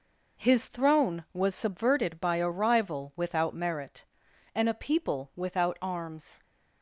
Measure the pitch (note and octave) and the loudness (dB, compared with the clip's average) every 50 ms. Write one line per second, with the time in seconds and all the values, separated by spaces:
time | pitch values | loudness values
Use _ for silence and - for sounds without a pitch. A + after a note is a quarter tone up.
0 | _ _ _ _ _ _ _ _ - A#3+ C4 A3+ - - - A#3+ C4 C#4+ D4+ D4+ | _ _ _ _ _ _ _ _ 4 4 4 4 2 -6 -4 0 2 4 4 4
1 | C4 F#3+ E3+ E3+ - _ _ F3+ F#3 G3 F#3 - - G#3+ F#3 - A3 B3 C#4 C#4 | 4 2 0 -4 -8 _ _ 0 0 0 0 0 -4 -4 -2 0 2 2 2 2
2 | C4 F3 D#3+ E3 - F3 E3+ E3+ F3 F3 E3+ F#3 G#3 A3+ A#3+ A3+ G#3 F3+ D#3+ C#3 | 0 -2 -2 -2 -2 0 0 2 0 -2 0 0 2 2 2 2 2 0 -4 -6
3 | C#3 C#3 _ - F3 E3+ - D#3+ E3 D3+ - - F3 F3 E3 D3 C#3 - _ - | -6 -8 _ -4 -4 -2 0 0 0 0 -2 -4 -4 -4 -4 -6 -8 -10 _ -20
4 | - _ _ _ _ _ _ _ _ _ _ A3 A3+ A3+ A3 - - - D4+ E4 | -20 _ _ _ _ _ _ _ _ _ _ 0 0 0 -2 -4 -2 0 0 0
5 | - - D3+ C3+ C3 - _ F3+ F3+ F3+ - F3+ F3 F3+ - - - F#3 F3+ F3 | 0 -2 -4 -4 -6 -10 _ -6 -6 -4 0 0 0 0 -2 -4 -6 -6 -4 -6
6 | E3+ D#3+ D#3+ D#3 - - - - _ _ _ _ _ _ _ _ | -6 -8 -10 -12 -14 -18 -20 -20 _ _ _ _ _ _ _ _